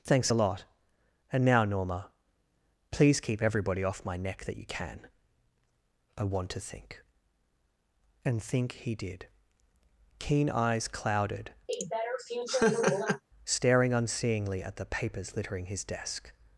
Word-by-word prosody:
"Thanks 130 -4 +4
a 120 - +5
lot. 100 -4 +2 0.7
And 130 -1 +3
now, 120 -3 +7
Norma, 95 -2 -3 0.8
please 145 0 +6
keep 110 -6 -3
everybody 100 -4 +1
off 95 0 -3
my 90 - -4
neck 95 +1 -6
that - - -6
you - - -13
can. - - -8 1.1
I 105 - -3
want 95 -2 -2
to - - -6
think." - - -13 1.2
And 115 -5 0
think 125 +2 -1
he 120 -3 -6
did; 95 -3 -10 0.9
keen 145 0 +3
eyes 115 -2 +1
clouded, 105 0 -2 1.9
staring 125 -1 +5
unseeingly 110 -4 0
at 95 +1 -10
the 95 - -7
papers 105 -2 -5
littering 95 -4 -5
his 100 -2 -5
desk. - - -7
110 Hz, 125 wpm, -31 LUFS, 95-120 Hz, 1.9 s, now